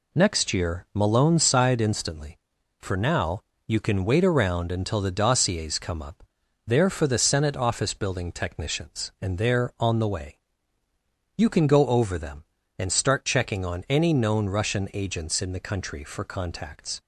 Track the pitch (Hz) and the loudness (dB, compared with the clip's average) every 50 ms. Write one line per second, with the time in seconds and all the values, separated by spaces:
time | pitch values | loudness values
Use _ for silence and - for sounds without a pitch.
0 | _ _ _ 147 180 208 - - - - - 95 87 85 82 90 - _ _ 98 | _ _ _ 4 4 4 2 0 -2 0 0 0 0 0 -2 -4 -8 _ _ 0
1 | 104 107 107 120 139 160 170 160 - - - 127 123 127 127 117 110 107 104 - | 2 4 4 4 6 6 4 4 4 4 4 4 4 4 2 2 2 0 0 -2
2 | - - 80 76 76 76 - _ _ _ _ _ _ _ _ _ - - 101 95 | -4 -8 -8 -8 -14 -16 -16 _ _ _ _ _ _ _ _ _ -6 -4 -2 0
3 | 104 139 170 143 90 80 87 - _ _ _ _ _ - 110 107 - - 104 95 | 0 0 0 0 0 -2 -4 -6 _ _ _ _ _ -2 -2 0 2 0 0 0
4 | 92 104 127 170 185 190 165 139 107 92 87 87 87 87 90 90 92 - 113 107 | 2 2 2 4 4 4 4 4 2 2 0 -2 -2 -2 -4 -4 -2 -2 -2 -2
5 | 95 98 90 104 104 117 127 127 - - 92 80 80 78 - - - - 87 78 | -2 -2 0 2 2 2 4 2 2 0 -2 -6 -6 -6 -6 -6 -6 -6 -8 -8
6 | 76 71 - _ - _ _ _ _ _ _ _ _ 107 117 143 185 196 - - | -8 -12 -16 _ -20 _ _ _ _ _ _ _ _ 0 2 4 4 2 2 0
7 | 165 139 120 107 - - - 139 151 147 127 - 123 117 113 - 110 98 - _ | 0 0 2 2 2 2 2 2 2 0 -2 0 -2 -2 0 -2 -4 -4 -2 _
8 | 107 98 90 90 87 85 - - 95 87 - - 80 78 - - - - _ - | -4 -4 -4 -4 -6 -8 -6 -6 -8 -6 -6 -8 -6 -6 -6 -8 -8 -12 _ -12
9 | - - _ _ - 95 92 87 110 120 123 123 123 120 _ _ 117 117 113 113 | -12 -12 _ _ -6 -4 -2 0 0 2 2 0 0 -2 _ _ 0 2 2 2
10 | 110 104 98 82 73 71 - _ _ _ _ _ _ _ _ _ _ _ _ _ | 0 -2 -2 -6 -8 -12 -16 _ _ _ _ _ _ _ _ _ _ _ _ _
11 | _ _ _ _ _ _ _ - 214 233 - 185 156 139 147 143 147 120 123 120 | _ _ _ _ _ _ _ 0 0 2 4 4 4 6 6 6 6 4 4 2
12 | 117 98 90 82 78 73 73 71 - _ _ _ _ _ _ - 98 92 - - | 2 2 -2 -6 -6 -10 -12 -14 -20 _ _ _ _ _ _ -6 -4 -2 -2 0
13 | - 139 131 135 _ - - 131 117 - 110 98 92 87 87 90 - - 135 151 | 2 2 0 0 _ -2 -2 -2 -2 -2 -4 -6 -4 -6 -6 -8 -4 0 0 2
14 | 170 170 160 131 113 107 107 107 107 98 92 107 107 - - 107 98 - - 101 | 2 4 2 2 2 2 2 0 0 0 0 0 -2 0 -2 -4 -4 -4 -4 -6
15 | 98 92 - 90 80 80 - - 95 90 92 90 - - 107 95 - - - 71 | -6 -4 -6 -8 -6 -4 -4 -4 -4 -4 -6 -8 -6 -6 -6 -6 -6 -8 -10 -12
16 | 67 - - - 92 - - 98 90 87 - - 87 76 78 - _ - - - | -12 -12 -8 -8 -8 -6 -6 -6 -6 -6 -6 -8 -12 -12 -14 -14 _ -12 -12 -10
17 | _ | _